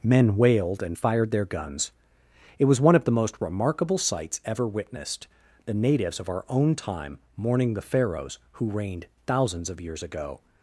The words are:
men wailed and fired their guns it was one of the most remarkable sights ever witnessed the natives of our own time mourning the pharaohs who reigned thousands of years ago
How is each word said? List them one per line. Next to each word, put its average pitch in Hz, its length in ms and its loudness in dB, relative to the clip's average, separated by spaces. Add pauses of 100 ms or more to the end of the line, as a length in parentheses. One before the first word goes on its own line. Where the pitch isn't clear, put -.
men 120 320 6
wailed 101 460 2
and 85 160 -6
fired 113 380 0
their 104 120 0
guns 76 460 -6 (680)
it 139 100 4
was 131 140 4
one 165 140 8
of 165 100 4
the 120 60 2
most 113 300 0
remarkable 139 580 -2
sights - 460 -6
ever 117 220 -2
witnessed - 600 -8 (380)
the 104 100 -4
natives 110 460 0
of 92 80 -8
our 90 200 -6
own 147 260 2
time 73 440 -8 (180)
mourning 120 360 0
the 101 80 -4
pharaohs - 580 -2 (140)
who 113 180 -4
reigned 98 360 -6 (200)
thousands 110 420 0
of 87 120 -10
years 80 220 -10
ago 73 380 -8 (220)